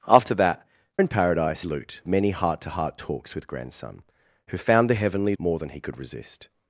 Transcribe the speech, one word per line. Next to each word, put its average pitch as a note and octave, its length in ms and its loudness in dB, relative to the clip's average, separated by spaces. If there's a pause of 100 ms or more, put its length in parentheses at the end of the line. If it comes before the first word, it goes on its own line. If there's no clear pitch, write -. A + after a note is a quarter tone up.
After A#2+ 280 8
that, F2+ 320 2 (300)
In F#3+ 120 2
paradise E2 540 0
loot D2 440 -8
many G2 240 2
heart F2+ 320 -2
to E2 80 -10
heart D#2+ 300 -6
talks - 360 -10
with - 140 -10
Grandson, B1 560 -12 (460)
who F#2+ 80 -8
found A#2 320 4
the B2 40 4
heavenly G2+ 440 0
more E2+ 200 -2
than D#2 120 -8
he C#2+ 100 -14
could C#2 180 -10
resist. B1+ 500 -14 (220)